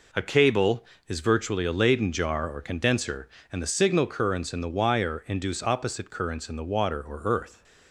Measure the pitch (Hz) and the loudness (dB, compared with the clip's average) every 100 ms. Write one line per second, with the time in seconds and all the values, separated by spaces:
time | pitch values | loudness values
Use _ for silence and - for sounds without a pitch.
0 | _ - - 143 139 104 95 120 - - | _ -6 2 6 6 6 4 2 -6 -20
1 | - 87 80 110 - 98 87 85 117 127 | -8 -2 2 2 2 -2 0 2 4 4
2 | 101 82 80 78 80 73 - 87 120 123 | 0 0 -2 -2 -4 -8 -8 0 0 0
3 | - 67 67 - - 92 82 - 190 180 | -2 -8 -12 -20 -10 -6 -4 0 2 2
4 | 123 - 104 92 87 90 85 87 113 120 | 0 0 -2 -2 -4 -6 -4 0 2 2
5 | 90 78 - 95 95 87 - 127 120 - | 0 -4 -6 -4 -4 -4 -2 -2 -4 -8
6 | 90 - 87 80 - 80 82 104 98 73 | -12 -6 -6 -6 -8 -8 -2 0 0 -2
7 | 71 73 101 117 - - _ _ _ | -8 -6 -2 -2 -2 -20 _ _ _